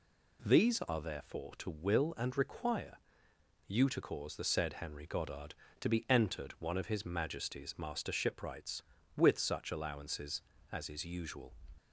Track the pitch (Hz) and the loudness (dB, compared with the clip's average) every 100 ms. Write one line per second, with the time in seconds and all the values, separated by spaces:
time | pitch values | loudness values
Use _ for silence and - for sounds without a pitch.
0 | _ _ _ _ 107 135 233 226 - 80 | _ _ _ _ 8 8 8 2 0 -2
1 | 78 73 - 80 71 - - 76 90 113 | -2 -6 -6 -8 -8 -6 -6 -2 4 4
2 | 156 165 127 131 131 - 240 214 82 - | 4 0 -2 2 0 0 0 0 -4 -12
3 | _ _ _ _ _ _ - 104 135 - | _ _ _ _ _ _ -2 2 2 2
4 | - 76 73 - 90 - 82 - 80 73 | -4 -6 -6 -6 0 2 2 -2 -6 -6
5 | 76 92 76 71 73 - - - 123 113 | -2 -2 -2 -4 -8 -14 -20 -4 2 2
6 | - 127 104 - 67 - 82 90 92 107 | 6 6 6 0 -8 -4 -2 0 0 -4
7 | 87 87 80 - - 71 69 - 80 73 | -2 -2 -2 -4 -6 -8 -10 -6 -6 -4
8 | - - 117 - 80 69 - - - - | -4 0 -2 -2 -8 -6 -8 -10 -12 -20
9 | _ - 160 - - 78 - 80 76 73 | _ 6 6 6 -2 -2 -2 -4 -4 -6
10 | 73 - 73 - _ - - 82 76 73 | -6 -6 -6 -8 _ -20 -8 -6 -6 -8
11 | 82 87 85 71 65 - - - _ | -4 -4 -4 -8 -12 -14 -16 -16 _